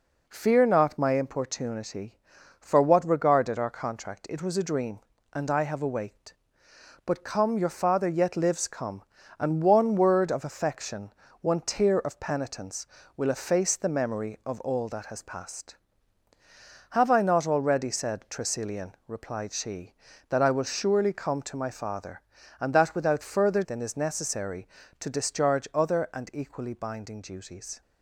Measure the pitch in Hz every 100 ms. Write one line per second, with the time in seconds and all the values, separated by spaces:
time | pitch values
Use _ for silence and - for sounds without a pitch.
0 | _ _ _ - 214 233 247 175 151 -
1 | 135 135 131 143 127 - 120 110 110 101
2 | 107 _ _ - - _ - 147 143 175
3 | 170 160 151 143 127 113 117 - 120 113
4 | - 101 - 160 185 180 170 143 120 101
5 | _ _ _ 143 143 143 147 147 143 120
6 | 104 _ - _ _ _ _ - - -
7 | - 170 - 208 220 226 175 - 180 190
8 | 180 165 180 170 170 175 - - 113 98
9 | _ _ - - 151 160 175 214 226 202
10 | 185 185 185 131 143 - 160 - - 104
11 | 104 _ - _ 165 170 - - 202 190
12 | - - - 143 131 - 95 - - -
13 | - - 135 131 - 175 190 - 185 147
14 | 120 110 107 107 - 123 - 127 117 110
15 | - 110 - 95 87 - - - _ _
16 | _ _ _ _ _ - - - _ 226
17 | 247 233 190 175 160 147 139 139 131 -
18 | 123 107 _ - 117 - 107 101 92 -
19 | - 110 - 113 104 - 117 95 90 _
20 | - - _ 127 139 131 131 - 196 202
21 | 202 190 - 143 - 139 131 - 110 101
22 | 92 87 _ _ - - 131 151 165 175
23 | 156 151 - 196 202 196 190 117 120 -
24 | 151 - 156 113 98 92 - - - _
25 | 113 143 - - 143 139 - 151 156 170
26 | 160 131 123 143 135 - 120 117 113 110
27 | 104 107 - 95 - 90 - - _ _